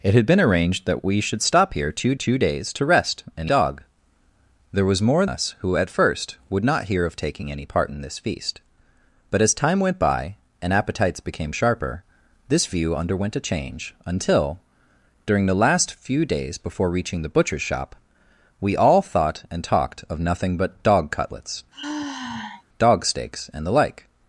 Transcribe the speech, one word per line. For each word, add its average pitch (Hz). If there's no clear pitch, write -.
It 98
had 117
been 147
arranged 90
that 85
we 98
should -
stop 185
here 73
two 127
two 135
days 73
to 139
rest -
and 80
dog. 82
There 98
was 95
more 143
us -
who 92
at 90
first -
would 98
not 143
hear 90
of 82
taking 73
any 71
part -
in 71
this -
feast; -
but 98
as 110
time 180
went 185
by, 71
and 90
appetites 101
became 76
sharper, 85
this 156
view 82
underwent 95
a 135
change, 69
until, 90
during 101
the 95
last 127
few 147
days 71
before 90
reaching 87
the 76
Butcher's 80
Shop, 65
we 98
all 147
thought 78
and 85
talked -
of 78
nothing 87
but 90
dog 90
cutlets, -
dog 110
steaks, -
and 76
the 92
like. 123